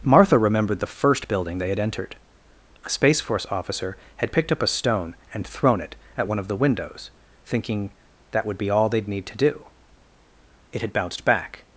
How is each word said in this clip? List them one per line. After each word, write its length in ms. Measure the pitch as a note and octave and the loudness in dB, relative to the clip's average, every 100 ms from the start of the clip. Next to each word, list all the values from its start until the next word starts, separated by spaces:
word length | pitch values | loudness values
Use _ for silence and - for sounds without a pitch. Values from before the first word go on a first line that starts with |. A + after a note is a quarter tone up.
Martha 360 | - C#3+ G3 B2+ | 8 6 8 6
remembered 400 | G#2+ A2 G#2 G2 | 4 2 0 -2
the 80 | F2+ | -4
first 420 | - C#3 C3 - | 0 2 2 0
building 300 | G2 E2+ F2+ | -4 -4 -4
they 100 | F2+ | -4
had 120 | G2 | -2
entered. 360 | G#2+ G2+ F#2+ - _ _ _ - _ - - | -2 -4 -10 -12 _ _ _ -20 _ -20 -10
A 40 | |
Space 300 | - C3+ D#3 | 2 2 2
Force 260 | - G#2+ - | 0 -4 -2
officer 480 | F#2+ F2+ - F#2 - - - | -6 -6 -6 -6 -8 -18 -6
had 140 | G#2 | -2
picked 200 | - D#3+ | 0 0
up 100 | D#3 | -2
a 60 | G#2+ | -2
stone 460 | - B2+ G#2+ E2 - - | 0 0 0 -2 -12 -12
and 120 | G#2+ G#2 | -10 -10
thrown 360 | - C#3 G#2 | 2 2 2
it 140 | D2+ - - - | -4 -14 -12 -6
at 120 | G2 | -2
one 120 | G#2+ | -2
of 80 | G2 | -2
the 100 | G2+ | 0
windows, 540 | C#3+ G2+ D#2 - - _ _ _ | 2 0 -4 -12 -20 _ _ _
thinking 480 | - A#2 G#2+ G#2+ G2+ _ _ _ _ | -4 -4 -2 -4 -4 _ _ _ _
that 160 | A2 G#2+ | -4 -2
would 120 | F#2+ | -4
be 120 | G2+ | 0
all 180 | G#2 A2 | 2 2
they'd 200 | A2+ G2+ | 0 -2
need 180 | G2 - | -6 -8
to 100 | - | 0
do. 300 | C#3+ - - _ _ - _ _ _ _ _ _ _ | 0 0 -16 _ _ -20 _ _ _ _ _ _ _
It 100 | A2 | -6
had 100 | G#2+ | -4
bounced 320 | G#2 F2 - | -4 -4 -4
back. 400 | - G#2 - - _ | 0 0 -2 -18 _